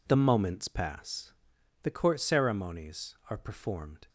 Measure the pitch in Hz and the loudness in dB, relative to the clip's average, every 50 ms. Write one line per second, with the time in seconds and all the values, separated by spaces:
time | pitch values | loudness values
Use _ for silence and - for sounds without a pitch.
0 | _ - 139 135 139 135 123 110 98 90 87 92 - - _ - 90 78 73 - | _ 4 4 6 6 6 6 4 4 0 -2 -4 -8 -6 _ -4 -4 -4 -6 -10
1 | - - - - - - _ _ _ _ _ _ _ _ _ _ - 156 - - | -12 -12 -12 -12 -12 -16 _ _ _ _ _ _ _ _ _ _ -8 -6 -4 2
2 | - 170 160 135 - - 165 147 135 123 107 98 92 87 85 85 78 78 76 - | 2 2 2 2 0 2 4 4 4 4 2 0 -4 -6 -8 -10 -12 -12 -12 -12
3 | - - - _ _ - 110 - - - 101 - - 120 98 82 76 76 78 - | -12 -12 -14 _ _ -10 -10 -8 -8 -12 -12 -8 -6 -6 -6 -6 -8 -12 -14 -18
4 | - _ | -20 _